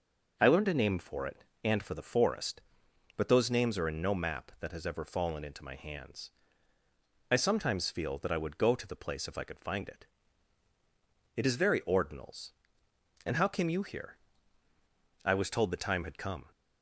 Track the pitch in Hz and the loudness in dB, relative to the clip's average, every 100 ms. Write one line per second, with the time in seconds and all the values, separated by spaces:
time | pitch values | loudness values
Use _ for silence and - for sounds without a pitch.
0 | _ _ _ _ 113 170 208 156 107 90 | _ _ _ _ 6 8 4 2 2 2
1 | - 71 67 - - _ 110 107 - - | -2 -6 -6 -8 -20 _ 2 2 0 -8
2 | - 120 107 60 - - _ _ _ _ | -2 2 4 2 -8 -10 _ _ _ _
3 | _ - 104 127 117 120 120 95 80 78 | _ -4 4 4 6 2 2 0 -2 0
4 | 92 98 82 73 - - 80 80 85 82 | 0 0 -2 -4 -10 -10 -8 -6 -6 -6
5 | 76 92 85 78 73 - 69 65 - 71 | -6 -2 -2 -2 -8 -12 -14 -12 -12 -12
6 | 65 - - _ _ _ _ _ _ _ | -12 -16 -18 _ _ _ _ _ _ _
7 | _ _ _ 127 - 214 135 95 - - | _ _ _ 2 2 0 0 -2 -2 -4
8 | 76 71 - 82 78 - 110 123 - - | -4 -4 -2 -2 -2 2 2 2 -4 -8
9 | - 73 - - 69 - - 98 87 - | -6 -6 -6 -8 -10 -10 -4 -4 -6 -14
10 | - _ _ _ _ _ _ _ _ _ | -20 _ _ _ _ _ _ _ _ _
11 | _ _ _ - 131 123 196 139 - 92 | _ _ _ -2 -2 2 0 0 2 2
12 | 76 71 - - - _ _ _ _ _ | 2 -6 -14 -14 -16 _ _ _ _ _
13 | _ _ - 139 196 - 170 175 202 - | _ _ -4 0 0 0 0 -2 -4 -10
14 | - - _ _ _ _ _ _ _ _ | -12 -18 _ _ _ _ _ _ _ _
15 | _ _ 95 95 98 - 101 87 - 92 | _ _ 0 2 0 0 0 0 -2 -2
16 | 85 - 98 90 - _ _ _ | -2 -8 -8 -8 -12 _ _ _